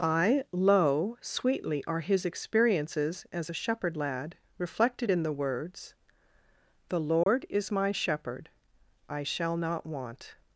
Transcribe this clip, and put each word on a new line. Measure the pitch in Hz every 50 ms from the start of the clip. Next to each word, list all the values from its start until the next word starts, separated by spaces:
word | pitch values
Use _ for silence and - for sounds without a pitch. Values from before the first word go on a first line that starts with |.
| -
I | 160 160 165 170 208 269 285 - _
low | - 180 185 196 202 196 170 147 139 147 175 220 240 _
sweetly | - - - - - 247 269 - - 160 156 147 -
are | 160 160 165
his | 147 170 196 185 185
experiences | 175 - - - - - 220 233 240 202 156 147 - - 156 147 156 180 - - -
as | - 175 160 -
a | 170
shepherd | - - - 226 220 - 175 165 156
lad | 147 143 131 127 139 165 - _ _ _ _
reflected | - 180 175 - - 226 254 - - 247 208
in | 185 175 160
the | 156
words: | 147 139 143 135 127 120 151 180 - - - - _ _ _ _ _ _ _ _ _ _ _ _ _ _ _ _ _ _ _ _
"The | 185 170
Lord | 156 147 165 165 175 190 233 262 - _
is | - 208 202 -
my | 208 196 196 196
shepherd; | 196 - - - 151 151 _ 123 123 - 156 - _ _ _ _ _ _ _ _ _ _ _ -
I | 147 147 147
shall | - - - 170 165 170
not | 170 170 165 170 - -
want. | 156 156 135 127 117 117 _ - - - _ _ _ _